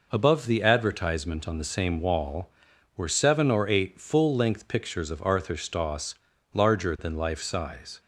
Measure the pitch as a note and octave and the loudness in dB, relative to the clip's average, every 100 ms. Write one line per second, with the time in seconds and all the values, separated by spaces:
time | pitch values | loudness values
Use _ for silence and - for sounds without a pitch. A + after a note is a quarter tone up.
0 | _ A2 C3+ D#3 A#2+ A2+ G#2+ A#2+ A2 - | _ 2 4 4 2 2 6 4 2 -2
1 | F2 E2 D2+ D#2 F2 D#2+ D#2 - F#2 E2 | -2 -2 -4 -6 -6 -6 -4 -2 0 0
2 | F2+ E2+ C#2+ D#2+ F#2 _ _ _ _ - | 0 0 0 -6 -10 _ _ _ _ -8
3 | F2 - C#3+ D3+ C#3+ G#2+ G2+ G2 F#2+ - | -4 2 2 4 2 2 2 2 0 -8
4 | - D3+ D#3+ C3 A#2 G#2 - A2+ - - | 0 2 2 2 0 0 -4 -6 -4 -8
5 | D#2 D#2+ F#2+ F#2+ - E2 - F2 D#2+ D2+ | -6 -4 0 0 0 -8 -6 -4 -4 -4
6 | - - _ _ _ G#2 G#2 G#2+ F2+ D#2+ | -8 -12 _ _ _ 2 4 4 0 -4
7 | E2+ D#2+ E2 D#2+ - F#2+ D2+ C#2 - - | -4 -4 -4 -4 -6 -6 -6 -12 -18 -20